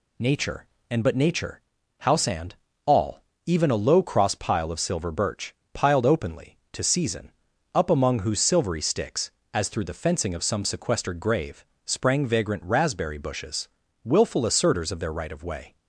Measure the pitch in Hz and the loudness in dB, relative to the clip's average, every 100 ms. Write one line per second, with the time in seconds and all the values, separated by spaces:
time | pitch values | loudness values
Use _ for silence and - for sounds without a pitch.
0 | _ _ 117 143 - - _ _ _ 120 | _ _ 0 0 -2 -6 _ _ _ 0
1 | 117 120 156 - - - _ _ _ _ | 2 2 2 0 -6 -10 _ _ _ _
2 | - 160 - 82 87 - _ _ - 131 | 2 2 0 -4 -8 -14 _ _ 4 4
3 | 71 - _ _ - 170 160 110 110 180 | 4 -8 _ _ -2 2 2 2 4 4
4 | 185 - 98 - - 92 80 82 - 87 | 4 2 2 0 -2 0 0 -4 -4 -4
5 | 85 78 98 - - _ _ - 143 143 | -4 -2 -2 -4 -14 _ _ 0 2 4
6 | 120 160 90 76 - _ _ - 92 180 | 4 2 0 -10 -16 _ _ -6 -2 0
7 | 139 - - _ _ _ _ 160 175 151 | -2 -6 -14 _ _ _ _ 0 2 4
8 | 127 123 101 104 - 180 101 80 - - | 4 2 0 0 2 2 0 -4 -4 -6
9 | 67 - - _ _ 107 - 113 90 - | -6 -8 -10 _ _ -4 -2 -4 -6 -2
10 | 170 180 104 85 - 107 98 - - - | -2 0 -2 -4 -4 -2 -4 -6 -2 -2
11 | - 87 101 110 71 - _ _ - - | -2 -4 0 0 -2 -12 _ _ -8 0
12 | 131 139 131 113 107 101 87 120 165 90 | 0 2 2 0 0 -4 0 2 2 -2
13 | 80 76 76 71 76 - - _ _ _ | -6 -4 -8 -8 -8 -10 -10 _ _ _
14 | 110 170 226 170 110 - 175 92 80 87 | 0 2 4 2 0 2 2 2 -2 -4
15 | 82 80 78 78 85 73 - _ | -4 -4 -8 -8 -8 -8 -12 _